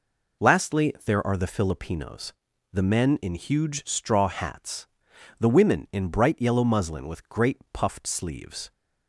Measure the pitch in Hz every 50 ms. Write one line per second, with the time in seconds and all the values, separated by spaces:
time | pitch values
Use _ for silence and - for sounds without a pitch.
0 | _ _ _ _ _ _ _ _ 98 120 156 185 - - - 156 151 147 - -
1 | - - 104 101 - 98 98 90 90 - - - 104 95 87 - - - 92 78
2 | 67 58 53 - - - _ _ _ _ _ _ _ _ - 95 95 95 107 117
3 | 123 139 147 - - 95 87 170 - - 143 151 156 156 143 143 - - - -
4 | _ - 113 101 98 92 - - 90 76 - - _ - - - - _ _ _
5 | _ _ _ - - - - _ 110 117 120 170 214 196 110 76 - _ - 101
6 | 95 87 80 98 117 147 - _ 120 120 120 123 123 120 110 107 90 80 78 69
7 | 64 76 82 - _ _ - 107 117 131 - _ - _ - - - 98 - -
8 | - - - - 92 85 71 60 - - - - - - _ _ _ _ _ _
9 | _